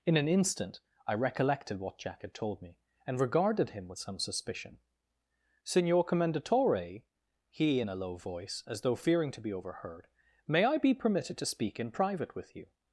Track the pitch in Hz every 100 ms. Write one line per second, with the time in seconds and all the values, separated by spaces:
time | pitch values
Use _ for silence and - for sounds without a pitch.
0 | - 160 147 190 180 - 92 - _ _
1 | - 107 127 - 135 139 - 98 95 -
2 | 95 85 101 - 110 98 87 - _ _
3 | - 127 131 160 196 214 147 104 90 90
4 | - 92 - - - - - - _ _
5 | _ _ _ _ _ _ - 185 175 175
6 | 175 175 170 156 - 247 254 107 87 98
7 | _ _ _ _ _ - 156 131 107 95
8 | 92 90 98 87 95 - - 113 131 117
9 | - 170 151 123 107 95 92 - 92 82
10 | - _ _ _ - 156 226 302 269 -
11 | 226 185 - - - - 107 - 117 -
12 | 190 196 113 92 - - 90 _ _